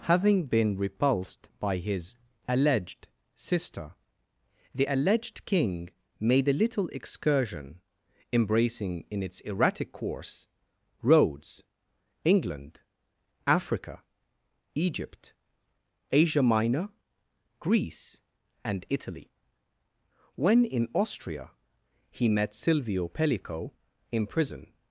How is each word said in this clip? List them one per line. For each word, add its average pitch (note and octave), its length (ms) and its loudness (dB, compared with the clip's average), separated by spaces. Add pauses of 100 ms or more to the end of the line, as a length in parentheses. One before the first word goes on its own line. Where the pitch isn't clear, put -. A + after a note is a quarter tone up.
Having F3+ 420 4
been A2 300 2
repulsed G2 720 -2 (100)
by G2 180 0
his F2+ 400 -4 (300)
(alleged) B2+ 600 0 (260)
sister, - 580 -4 (800)
the C3+ 140 0
alleged D#3 580 0
king F#2 460 0 (280)
made B2+ 280 4
a C#3 100 2
little G#3 300 0
excursion, F#2+ 920 -2 (520)
embracing A2 760 0
in G#2 100 -2
its F#2+ 200 -6
erratic A2 500 -2
course - 560 -8 (560)
Rhodes, A2+ 600 2 (600)
England, F2 560 0 (640)
Africa, - 560 -2 (720)
Egypt, - 600 -4 (760)
Asia D3+ 300 4
Minor, A#2+ 480 2 (680)
Greece, - 640 -2 (440)
and G2+ 240 -4
Italy. G#2+ 400 -6 (1040)
When A3+ 320 4
in A#2 300 0
Austria D#2+ 560 -4 (580)
he - 180 -2
met G#2+ 280 0
Silvio A2+ 520 0
Pellico A2 680 -4 (380)
in A2 140 0
prison. E2+ 480 -4 (160)